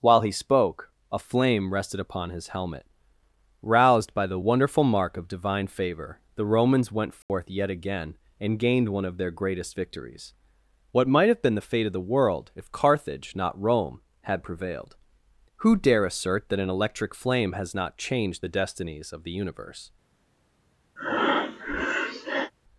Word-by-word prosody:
While 115 -1 +8
he 110 -2 0
spoke, - - +2 0.2
a - - -2
flame 120 -7 +2
rested 100 0 -3
upon 90 -2 -6
his 85 -2 -10
helmet. 90 -3 -8 0.7
Roused 115 0 +6
by 100 - +1
the 95 -1 -4
wonderful 130 +9 +3
mark 95 -7 +1
of 90 -1 -9
divine 100 +1 -3
favor, 90 -3 -7
the 105 - -2
Romans 120 +2 +4
went 110 0 -3
forth 95 -3 -6
yet 100 +1 -3
again, 90 -3 -6 0.3
and 105 +2 -1
gained 120 0 +3
one 100 -1 -2
of 90 -1 -6
their 90 -2 -3
greatest 95 0 -5
victories. - - -10 0.6
What 125 +1 +3
might 150 +10 +7
have 235 -1 +4
been 110 - +3
the 105 - -3
fate 115 -2 0
of 105 - -4
the 95 - -4
world 125 +9 +1
if - - -17
Carthage, 145 -6 +1
not 95 0 -3
Rome, 110 - +1 0.2
had - - -3
prevailed? 90 0 -9 0.6
Who 225 +1 +7
dare 110 - +5
assert 95 +3 -2
that 100 - 0
an 95 - -1
electric 105 +3 -2
flame 125 -7 0
has 95 -3 -6
not 90 -3 -4
changed 105 -9 -3
the 90 - -6
destinies 85 -5 -5
of 80 - -14
the 85 - -10
universe? 95 -2 -9
100 Hz, 160 wpm, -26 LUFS, 95-115 Hz, 0.7 s, While